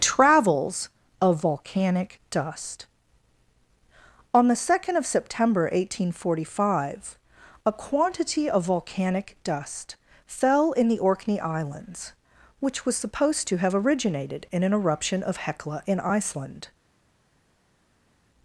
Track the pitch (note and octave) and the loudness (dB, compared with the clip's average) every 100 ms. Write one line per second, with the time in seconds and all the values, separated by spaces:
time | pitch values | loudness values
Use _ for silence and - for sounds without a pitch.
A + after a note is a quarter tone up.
0 | - - C4+ D#4 G#3 C#3+ E3 - - _ | 2 6 6 8 6 2 -2 -6 -10 _
1 | _ _ F#3 E3 F3 C#3+ - F#3+ F#3+ F3+ | _ _ 2 4 0 -2 -4 -2 0 0
2 | F#3+ - _ F3 D3 - - - - _ | -4 -12 _ -4 -4 -10 -14 -14 -20 _
3 | _ _ _ _ _ _ _ _ _ _ | _ _ _ _ _ _ _ _ _ _
4 | - _ _ A#3+ B3 A#3+ - F#4 F#4 F4 | -20 _ _ 4 6 2 2 0 2 -2
5 | C4 G3 - - A#3 G3 D#3+ F3+ F#3+ - | 0 -2 -2 0 2 2 2 0 -2 -4
6 | F3 - F3+ D#3+ D#3+ - G3+ F3 C#3+ E3 | -4 -2 -2 -2 -4 -2 0 0 -2 -8
7 | - - _ _ - - - G#3+ - C#4+ | -16 -20 _ _ -20 -4 -4 -4 -4 0
8 | F4 F4+ E4 - D4 G3+ E3+ F3+ - - | 0 0 -4 -2 0 0 0 -2 -2 -4
9 | F#3 F#3 - _ - D3 - - - - | -2 -2 -6 _ -6 -4 -6 -14 -16 -20
10 | _ - _ - C4 C#4 D#4+ - A#3 A3+ | _ -20 _ 0 4 4 4 2 2 4
11 | F#3+ F#3+ - G3+ E3 D#3+ D3 D3 - E3+ | 2 2 0 -2 -2 -4 -6 -8 -14 -16
12 | - _ _ _ - _ C#4 - - A#3+ | -16 _ _ _ -20 _ -4 -2 -4 -4
13 | G#3+ - D4 D4+ - F3+ F#3 G3 A#3 D4 | -6 0 0 0 -2 0 0 2 2 2
14 | A3 D3 C#3 C#3+ - F3 F#3+ G#3 F#3 D3+ | 0 -2 -6 -10 -6 -2 0 2 2 0
15 | - F#3+ - F3+ - - D3+ D3+ - F#3 | -2 -2 -2 -4 -6 -6 -8 -8 -4 -2
16 | F#3 G#3 - D3 C3+ - - _ _ _ | 0 -2 -2 -6 -10 -14 -20 _ _ _
17 | _ _ _ _ _ _ _ _ _ _ | _ _ _ _ _ _ _ _ _ _
18 | _ _ _ _ | _ _ _ _